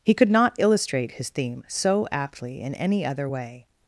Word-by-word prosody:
He 220 - +6
could 245 -1 +5
not 230 +2 +6
illustrate 170 - +2
his 125 -4 -7
theme 125 -4 -6
so 195 +2 +1
aptly 140 -3 -6
in 135 +3 -7
any 195 +3 -1
other 140 0 -4
way." 125 -3 -8
140 Hz, 185 wpm, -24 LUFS, 125-205 Hz, -, He